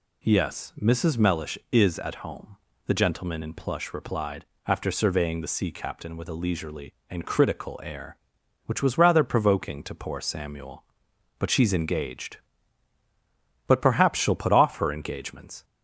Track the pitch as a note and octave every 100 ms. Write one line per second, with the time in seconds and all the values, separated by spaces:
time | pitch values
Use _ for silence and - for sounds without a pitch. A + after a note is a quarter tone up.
0 | _ _ - G2+ C#2+ - - - G#2 B2+
1 | E3+ B2 G#2+ E2 D#2 - _ A#2+ G2+ E2+
2 | E2 - E2+ D2+ - - _ _ - G2
3 | F#2 E2+ F2+ E2 D#2+ D#2+ - D2 - D2+
4 | - F2+ D2+ D2 - _ - G2 F#2+ -
5 | G#2 F#2 E2+ E2 D#2 - F2 - C#2 -
6 | E2 E2 E2 E2 F2 E2+ D#2 D2+ C#2 _
7 | _ F2 - - B2+ - - - D#2 D2
8 | C#2+ - _ _ _ _ - A2 C3+ D#3
9 | F3 D#3+ C3+ A#2 G#2 G2 - C#2+ - E2
10 | - C#2 - D#2 D2 C#2+ C#2 C2+ _ _
11 | _ _ _ _ - - A2+ F#2 D#2+ E2
12 | C2+ B1+ - - _ _ _ _ _ _
13 | _ _ _ _ _ _ - C3 C3+ A#2
14 | F3+ - - F2+ - G#2+ D3+ - D#2 D2+
15 | - C#2 C#2 - - - _ _